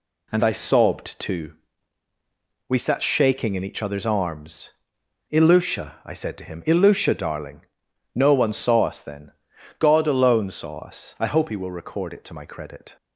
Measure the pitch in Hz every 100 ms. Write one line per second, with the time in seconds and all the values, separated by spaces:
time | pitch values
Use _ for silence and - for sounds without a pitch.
0 | _ _ _ 110 113 104 - 131 107 85
1 | - - - 90 78 - _ _ _ _
2 | _ _ _ _ _ _ _ 127 - 143
3 | - - 135 131 117 95 95 - 104 101
4 | 110 104 87 78 73 - - _ _ _
5 | _ _ _ 156 160 180 175 - 73 -
6 | - 82 85 78 82 80 156 175 196 202
7 | - 107 87 76 71 71 _ _ _ _
8 | _ - 139 139 110 107 - 117 87 -
9 | - 73 73 _ _ _ - _ 151 156
10 | 151 131 127 113 98 - 78 76 - -
11 | - - 110 110 - 104 92 90 - 101
12 | 90 - - 78 73 - 76 - - -
13 | _